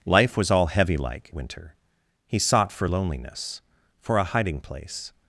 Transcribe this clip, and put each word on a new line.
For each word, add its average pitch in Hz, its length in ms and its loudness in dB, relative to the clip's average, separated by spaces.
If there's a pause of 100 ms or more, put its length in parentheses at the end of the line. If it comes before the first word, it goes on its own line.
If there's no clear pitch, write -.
Life 101 300 4
was 101 140 0
all 92 180 6
heavy 87 300 2
like 65 360 -8
winter; - 420 -12 (500)
he - 140 -2
sought 104 320 2
for 92 180 -2
loneliness, 85 760 -4 (380)
for 113 180 -2
a 95 60 2
hiding 90 360 -2
place. - 540 -14 (140)